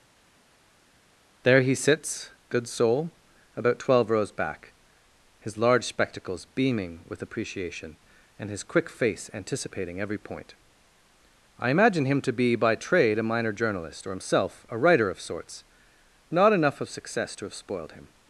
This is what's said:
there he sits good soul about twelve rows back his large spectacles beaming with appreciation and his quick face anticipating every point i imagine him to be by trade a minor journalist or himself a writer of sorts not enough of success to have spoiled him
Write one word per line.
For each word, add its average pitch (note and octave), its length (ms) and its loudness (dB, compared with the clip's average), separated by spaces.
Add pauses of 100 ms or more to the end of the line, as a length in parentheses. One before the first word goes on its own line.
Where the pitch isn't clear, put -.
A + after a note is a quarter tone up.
(1400)
there B2+ 200 6
he C3 120 2
sits - 540 0 (220)
good A#2+ 180 -2
soul C3 420 0 (460)
about A#2+ 220 0
twelve A#2+ 320 4
rows G#2+ 200 0
back - 440 -8 (640)
his G2+ 180 -10
large A#2 280 4
spectacles - 600 -6
beaming G2+ 640 -2
with - 140 -10
appreciation F2+ 760 -10 (420)
and G#2 120 -10
his G2+ 120 -10
quick - 280 -2
face - 420 -4
anticipating F#2+ 680 -8
every G2+ 200 -6
point - 360 -14 (1040)
i A#2+ 120 0
imagine F3 340 4
him C3+ 180 2
to C3 100 -2
be A#2+ 240 2
by A2+ 180 4
trade A#2 420 2
a A2 60 0
minor A2+ 300 -2
journalist G2 540 -4
or G2 40 -8
himself F#2+ 580 -2
a A#2+ 80 -10
writer B2+ 320 4
of E2 120 -8
sorts - 440 -12 (680)
not G3 220 6
enough D3+ 260 2
of A#2+ 100 -6
success - 480 -8
to - 80 -10
have F#2+ 100 -12
spoiled F2 360 -10
him - 200 -20 (180)